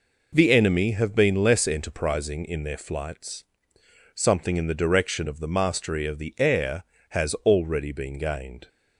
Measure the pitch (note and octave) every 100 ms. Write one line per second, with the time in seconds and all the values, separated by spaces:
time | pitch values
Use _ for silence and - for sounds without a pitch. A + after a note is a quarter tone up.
0 | _ _ _ D3 D#3+ B2 G#2+ F2 G#2 G#2
1 | A2 A2 G2+ F#2+ G#2+ A#2 - D#2 - -
2 | D#2+ D2+ D2 D2+ E2+ E2 D2 C#2+ - D2+
3 | D2+ - - - _ _ _ _ _ _
4 | _ - - G2 - F2 E2 D#2 E2+ F#2
5 | F2+ - D#2 D2+ D#2 F#2 F#2+ - - D#2
6 | D2+ D2+ D#2 - D3 A2+ C2+ D#2+ _ _
7 | _ F#2 D#2 - A2 G2+ D#2+ D#2 C#2+ C#2
8 | C2+ C#2 D#2 C#2+ C2 A#1+ - _ _